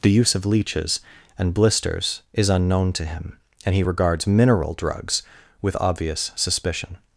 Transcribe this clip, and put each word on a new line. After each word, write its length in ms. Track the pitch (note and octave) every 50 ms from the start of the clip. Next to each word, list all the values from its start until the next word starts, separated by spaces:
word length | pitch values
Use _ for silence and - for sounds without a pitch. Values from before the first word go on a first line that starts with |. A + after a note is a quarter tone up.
The 100 | - G2+
use 220 | G2+ A#2 A#2+ - -
of 120 | F#2+ F#2+
leeches 540 | G2+ G#2+ G#2+ G2+ - - D#2+ D#2 D#2 - - - - - - _ _ _
and 160 | - F#2+ F2+ E2+
blisters 680 | G#2 G#2 - - - - E2+ E2 F2 G2 - - - _ _ -
is 160 | - G#2 G2
unknown 440 | F#2+ F2+ F2+ F2+ F#2 F#2 F#2 F#2 F2
to 120 | - D#2+
him, 320 | D#2 D#2+ D#2+ E2 E2 - _ _ _ _ _ -
and 100 | G2+ F#2
he 80 | G2
regards 460 | F2+ F2+ F2 - F2+ F2 E2+ D#2 -
mineral 460 | G2+ G2 G#2+ A#2+ B2+ A#2 F#2 D2+ D2+ E2+
drugs 480 | - E2+ D2+ - - - - - - - - - - _ _ _ _
with 160 | - G2 - -
obvious 500 | - F#2 F2 - E2 D#2 D2+ - - - -
suspicion. 640 | - - F2+ - - - F2+ E2 - - - F2 - _ _ _